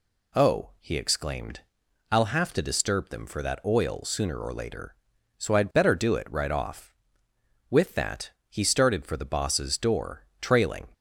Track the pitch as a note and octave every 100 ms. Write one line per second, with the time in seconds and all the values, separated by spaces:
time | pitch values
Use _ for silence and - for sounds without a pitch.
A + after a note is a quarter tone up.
0 | _ _ _ B2+ C3+ - - _ - D2
1 | - - D#2 C2 A1+ - _ _ _ _
2 | _ A2 G#2+ D3+ F3 - D#2 - - G2
3 | - A#1+ A1+ D2+ C2+ C2+ G2+ A2+ D2+ G1+
4 | - - G2 B1+ A1+ A#1 A#1 - - _
5 | _ _ _ _ - G#2 G2+ D#3+ F#3+ F#2
6 | A2+ C#2 G1+ D2+ C#2+ D2 B1 - - _
7 | _ _ _ _ _ _ _ C3 - -
8 | A1 G#1+ - _ _ - G2 - C3 F#2
9 | - D#2+ C#2 D2 C#2+ - C2+ - A2+ G2
10 | G1+ - _ _ - B2 F2 G1+ - _